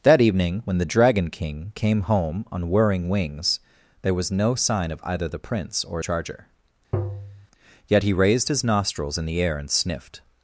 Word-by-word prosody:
That 155 - +9
evening, 95 -2 +2
when 95 -3 -1
the 90 - 0
Dragon 105 -2 +4
King 80 +5 -8
came 110 -1 +1
home 95 -1 -1
on 85 -2 -5
whirring 95 -3 +2
wings, 85 -5 0 0.4
there 95 - +1
was 90 0 -2
no 105 +6 +2
sign 105 -9 +1
of 80 - -10
either 90 -1 -3
the - - -8
Prince - - -4
or 85 - -7
charger. 85 0 -5 1.4
Yet 105 -1 +4
he 100 0 +1
raised 100 +6 +4
his 145 -5 +1
nostrils 95 -9 0
in 80 - -5
the 80 +2 -2
air 85 -4 0
and 70 -1 -11
sniffed. - - -1
95 Hz, 180 wpm, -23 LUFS, 85-105 Hz, 1.4 s, That